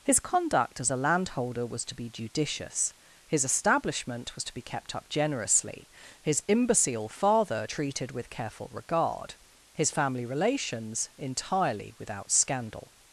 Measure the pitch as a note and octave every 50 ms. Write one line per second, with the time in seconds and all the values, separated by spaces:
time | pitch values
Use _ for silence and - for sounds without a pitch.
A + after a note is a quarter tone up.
0 | _ - C4 - - - - F4+ F4 D#4 A#3+ C#3 A#2+ - - - B2+ - C3+ B2+
1 | C3+ D3 E3+ F3+ F#3+ - - - B2 B2 A#2 A#2+ A#2+ A#2 A#2+ A#2+ - - - -
2 | A#2+ A#2 - - A2+ A2 - D#3 D3+ - - - F2+ E2+ - - - - - -
3 | - - - - - - E3 D3 C3 C3 - - - G#3 A#3+ C#4+ - F3+ C#3+ -
4 | - - A#2+ A#2+ B2 - - - - - - B2+ - - - A2+ - - - A#2
5 | - - - D3+ D3 D3+ C#3+ A#2+ G2+ - - - - G#2 - - - - - -
6 | - - - - - D#3 D3 - - - G#3 A#3 B3 A#3 A#3 - - C#3+ A#2+ A2
7 | G#2+ G#2+ - - - G3+ G#3+ A3+ G#3+ - A2+ A2 A2 - - - D3+ C#3 C3+ -
8 | C#3 B2+ C3+ B2+ A#2 - - - A#2 G#2+ - - - - A2+ G#2+ - - E3 E3
9 | D#3 A#2 A2 - - - - - - - - - _ _ _ - D#3 C#3+ - D#3+
10 | C#3+ C#3 B2+ B2 A#2+ A#2 C3 C#3+ F#3 A#3 C#4 C#4 - - - A2+ A2+ A2 A2+ -
11 | - - - - D3 C3 B2+ - - - F#3+ F#3+ F3+ D3 A2+ G2+ G#2 G#2 A2 -
12 | A2 G#2 G#2 G2 - - - - - - C#3+ B2+ A#2 A2 - - - - - -
13 | - -